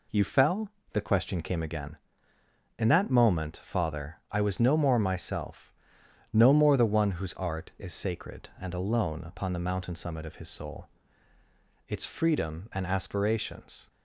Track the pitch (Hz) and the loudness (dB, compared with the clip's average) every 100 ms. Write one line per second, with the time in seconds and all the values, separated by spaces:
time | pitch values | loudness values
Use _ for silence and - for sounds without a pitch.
0 | _ 104 101 - 143 196 214 _ _ 104 | _ 0 2 4 2 2 -6 _ _ -4
1 | - 95 - 90 - 87 80 78 73 76 | 2 0 2 -4 -2 -4 -2 -6 -8 -12
2 | _ _ _ _ _ _ _ - 113 160 | _ _ _ _ _ _ _ -2 2 2
3 | 202 127 117 85 78 - - 95 82 73 | 4 4 4 4 -2 -8 -6 -2 -2 -4
4 | 71 - _ 104 104 - 120 156 143 120 | -8 -12 _ -2 0 2 2 4 2 2
5 | 98 92 - 92 73 - - _ _ _ | 2 0 -2 -4 -6 -12 -20 _ _ _
6 | _ _ _ 107 120 151 151 135 113 107 | _ _ _ 6 6 8 4 4 4 4
7 | 104 87 92 - 90 80 - - 87 - | 2 0 -6 -4 -4 -4 -8 -12 -8 -4
8 | 98 87 - - - - 92 87 95 117 | -4 -4 -8 -14 -16 -10 -6 -4 0 0
9 | 87 78 80 - 92 90 87 92 92 85 | 0 -2 -8 -6 -4 -2 -2 -2 -4 -6
10 | 90 80 78 - 80 - 76 76 - _ | -4 -6 -8 -10 -10 -8 -8 -10 -14 _
11 | _ _ _ _ _ _ _ _ _ 107 | _ _ _ _ _ _ _ _ _ -8
12 | - - 165 143 80 78 98 98 90 92 | -8 0 2 2 0 -4 -8 -4 -2 -2
13 | - 101 101 113 - - - - - _ | 0 0 0 0 -4 -10 -12 -14 -14 _